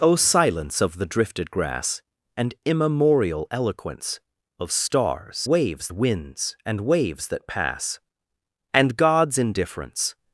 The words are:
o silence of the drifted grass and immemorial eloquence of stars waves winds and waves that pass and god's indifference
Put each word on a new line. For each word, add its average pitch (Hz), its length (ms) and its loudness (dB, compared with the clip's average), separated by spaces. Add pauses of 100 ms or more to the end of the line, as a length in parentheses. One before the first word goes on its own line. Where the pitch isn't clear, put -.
o 165 140 6
silence 98 640 2
of 90 160 0
the 92 80 -2
drifted 90 460 -2
grass 67 500 -4 (340)
and 120 200 -2 (100)
immemorial 147 840 2
eloquence - 680 -4 (400)
of 87 120 -6
stars - 760 -2
waves 127 480 0
winds 90 760 -4
and 107 160 -4
waves 117 460 0
that - 200 -6
pass - 520 -4 (760)
and 135 240 4
god's 160 400 2
indifference 92 800 -4 (180)